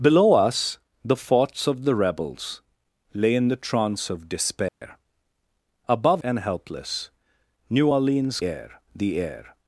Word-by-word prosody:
Below 175 Hz, +9 st, +8 dB
us, -, -, +3 dB, 0.3 s
the -, -, +3 dB
forts 130 Hz, +4 st, +1 dB
of 135 Hz, -2 st, -1 dB
the 140 Hz, -, +4 dB
rebels 100 Hz, -6 st, -3 dB, 0.5 s
Lay 110 Hz, +3 st, +2 dB
in 125 Hz, 0 st, +2 dB
the 130 Hz, -, +1 dB
trance 105 Hz, -5 st, -2 dB
of 85 Hz, -4 st, -8 dB
despair; -, -, -4 dB, 0.9 s
Above 120 Hz, -2 st, +3 dB
and 125 Hz, -1 st, -1 dB
helpless, 95 Hz, -4 st, -6 dB, 0.6 s
New 140 Hz, +6 st, +4 dB
Orleans 135 Hz, -2 st, +1 dB
air 85 Hz, -4 st, -7 dB
the 100 Hz, -1 st, -2 dB
air. 85 Hz, -3 st, -7 dB
125 Hz, 130 wpm, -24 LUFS, 100-135 Hz, 0.9 s, Below